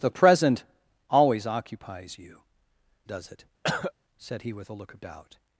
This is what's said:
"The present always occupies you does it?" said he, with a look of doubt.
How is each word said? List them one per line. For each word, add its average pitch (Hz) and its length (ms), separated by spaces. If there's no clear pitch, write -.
"The 131 80
present 160 540
always 127 340
occupies 104 720
you - 240
does 98 260
it?" - 140
said - 240
he, 117 100
with 101 180
a 110 40
look 101 200
of 98 60
doubt. 82 380